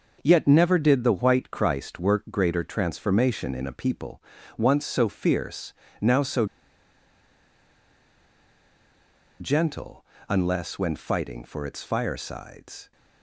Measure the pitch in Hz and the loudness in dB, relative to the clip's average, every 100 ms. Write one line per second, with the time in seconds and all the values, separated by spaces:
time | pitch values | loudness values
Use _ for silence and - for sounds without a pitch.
0 | _ _ 143 170 - 151 170 180 147 135 | _ _ 4 4 6 6 6 4 4 4
1 | 120 92 127 127 - - 95 69 - - | 2 2 2 2 -2 -2 0 0 -6 -4
2 | 90 104 - 101 90 85 82 - 90 - | 0 0 -2 0 0 0 -4 -2 -2 -2
3 | 104 101 131 - 65 65 67 - 127 - | 0 2 2 -2 -6 -6 -8 -4 -4 -4
4 | 62 - _ - - - 113 143 - - | -10 -14 _ -20 -18 -2 0 0 -2 -2
5 | 113 - 180 104 - - - _ - - | -2 0 0 0 -2 -12 -16 _ -20 -2
6 | 110 127 139 - 107 _ _ _ _ _ | 2 2 0 -2 -2 _ _ _ _ _
7 | _ _ _ _ _ _ _ _ _ _ | _ _ _ _ _ _ _ _ _ _
8 | _ _ _ _ _ _ _ _ _ _ | _ _ _ _ _ _ _ _ _ _
9 | _ _ _ _ 92 143 165 - 53 52 | _ _ _ _ -2 0 0 -4 -12 -16
10 | _ - - 98 90 90 87 - 90 76 | _ -20 -2 2 2 0 -4 -4 -2 -2
11 | - 95 73 60 60 76 71 - - 117 | -2 -2 -2 -8 -10 -8 -8 -8 -6 -4
12 | 113 65 - 60 - - - - - _ | -2 -6 -10 -12 -14 -20 -20 -20 -20 _
13 | _ _ | _ _